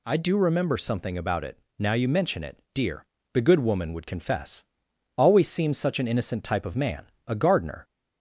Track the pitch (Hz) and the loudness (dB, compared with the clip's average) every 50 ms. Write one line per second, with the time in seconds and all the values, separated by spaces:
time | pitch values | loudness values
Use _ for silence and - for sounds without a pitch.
0 | _ 113 135 160 165 180 190 208 190 170 165 175 180 170 135 101 - - 113 92 | _ -2 -2 0 2 2 2 2 2 2 2 0 0 0 -2 -2 -2 -4 -4 -4
1 | - 98 90 87 82 92 90 82 69 67 - _ _ _ _ - 107 104 110 120 | -4 -4 -6 -4 -2 -2 -2 -2 -4 -8 -12 _ _ _ _ -2 -2 0 2 0
2 | 127 127 143 190 180 - - 85 78 67 - _ _ _ _ 139 127 92 71 - | 0 2 0 0 0 -2 -6 -8 -8 -10 -12 _ _ _ _ -2 -2 -2 -4 -6
3 | - _ _ _ _ _ _ 131 117 151 185 160 123 113 104 90 85 80 82 82 | -14 _ _ _ _ _ _ 2 4 6 4 6 4 0 0 0 -2 -4 -6 -8
4 | 80 - 98 87 - - 123 73 71 - - - - _ _ _ _ _ _ _ | -8 -8 -10 -8 -4 -4 -4 -4 -4 -8 -10 -10 -12 _ _ _ _ _ _ _
5 | _ _ _ - 131 170 208 202 156 - - - 165 151 143 - - 139 - - | _ _ _ 4 4 6 6 6 4 4 0 0 0 0 0 0 -2 -2 -2 -2
6 | 131 113 117 123 113 - 127 107 - - 113 101 - 90 85 123 143 120 78 - | -2 0 0 0 0 -2 -4 -6 -4 -2 -2 -2 -2 -4 -4 -2 -4 -4 -6 -8
7 | - - _ _ _ - 113 107 139 170 196 156 87 73 - - - _ _ _ | -12 -20 _ _ _ -8 -4 0 4 4 4 2 2 -4 -10 -12 -16 _ _ _
8 | _ _ _ _ | _ _ _ _